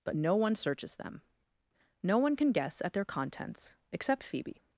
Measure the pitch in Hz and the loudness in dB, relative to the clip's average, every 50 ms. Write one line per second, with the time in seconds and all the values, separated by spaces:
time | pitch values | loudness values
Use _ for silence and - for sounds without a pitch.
0 | _ - - 156 151 165 190 214 220 214 220 - - - 139 - - - - - | _ 0 0 2 4 4 4 4 4 2 2 2 0 -2 -2 -2 -6 -12 -10 -10
1 | - 185 - - _ _ _ _ _ _ _ _ _ _ _ _ _ _ _ _ | -10 -10 -10 -12 _ _ _ _ _ _ _ _ _ _ _ _ _ _ _ _
2 | - 175 202 233 269 294 294 - 302 285 214 151 135 151 - - - 180 - 202 | 0 4 4 4 4 4 2 4 2 2 2 2 0 -2 -4 -4 -6 -2 -2 -2
3 | 202 - - 147 135 143 - - - - - - - - - _ _ _ - 180 | -4 -2 -2 -4 -4 -4 -4 -8 -8 -10 -10 -12 -16 -20 -20 _ _ _ -8 -4
4 | - - 269 269 - - - 131 - - - _ _ _ _ | 0 0 0 0 -2 -6 -6 -6 -6 -8 -12 _ _ _ _